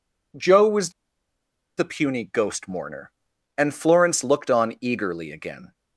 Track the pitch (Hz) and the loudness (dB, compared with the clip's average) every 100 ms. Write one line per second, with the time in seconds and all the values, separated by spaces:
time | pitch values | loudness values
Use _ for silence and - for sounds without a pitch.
0 | _ _ _ 143 175 190 214 208 170 _ | _ _ _ -4 4 6 6 2 -4 _
1 | _ _ _ _ _ _ _ - 175 - | _ _ _ _ _ _ _ -6 -6 -2
2 | 143 131 98 - 101 - - 90 76 71 | -4 -4 -4 -2 -2 -4 -10 -10 -10 -14
3 | - _ _ _ _ - 147 135 156 170 | -18 _ _ _ _ -4 -2 0 2 4
4 | 175 165 127 143 - 120 113 - 123 113 | 4 0 0 0 2 0 0 -4 -6 -4
5 | 101 85 80 80 85 69 - _ _ | -4 -6 -10 -12 -14 -14 -20 _ _